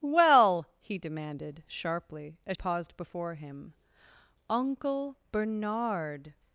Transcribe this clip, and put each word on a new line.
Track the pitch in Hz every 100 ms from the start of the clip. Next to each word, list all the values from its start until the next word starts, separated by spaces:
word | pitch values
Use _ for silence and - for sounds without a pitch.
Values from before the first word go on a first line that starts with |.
"Well?" | 285 320 330 277 208 175 - _
he | - 196
demanded, | 160 156 151 147 151 147 -
sharply, | - 170 170 - 151 147 160
as | -
paused | 185 185 175 170 -
before | 170 175 170 160
him. | 147 139 143 - _ _ - - _ _ -
"Uncle | 233 262 269 277 277 277 269 _
Bernard!" | 214 214 214 208 220 240 190 156 147 143 - _